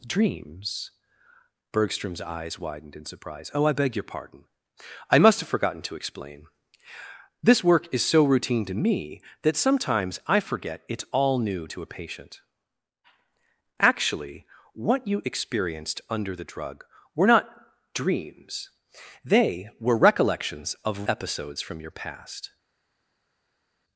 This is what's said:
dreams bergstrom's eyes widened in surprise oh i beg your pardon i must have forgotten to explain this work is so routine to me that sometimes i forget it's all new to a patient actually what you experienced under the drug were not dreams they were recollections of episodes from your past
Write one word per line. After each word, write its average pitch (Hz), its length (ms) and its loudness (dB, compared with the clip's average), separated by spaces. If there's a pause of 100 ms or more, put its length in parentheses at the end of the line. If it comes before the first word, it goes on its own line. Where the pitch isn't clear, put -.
dreams 101 840 -4 (800)
bergstrom's 101 500 -2
eyes 85 380 -8
widened 76 360 -8
in 78 100 -14
surprise 80 480 -12
oh 147 120 2
i 151 80 2
beg 135 220 -2
your 101 80 -2
pardon - 420 -12 (640)
i 135 100 8
must 208 200 8
have 151 100 -10
forgotten 85 340 -2
to - 120 -8
explain 73 520 -12 (960)
this 240 200 6
work 175 280 6
is 123 140 0
so 156 200 6
routine 123 400 2
to 92 80 -6
me 98 480 0 (220)
that 151 140 2
sometimes 123 680 2
i 190 120 4
forget 90 480 -6
it's - 240 -6
all 135 280 2
new 95 280 -2
to 87 140 -10
a 80 60 -8
patient - 540 -14 (1400)
actually 80 680 0 (280)
what 233 340 0
you 202 180 0
experienced 87 840 -4
under 101 260 -4
the 85 100 -8
drug 71 400 -10 (280)
were 170 140 2
not - 460 2 (200)
dreams 127 760 -6 (560)
they 120 440 2 (100)
were 117 180 2
recollections 110 760 2 (120)
of 104 240 -2
episodes 76 540 -4
from 82 180 -10
your 80 100 -10
past - 640 -14 (1400)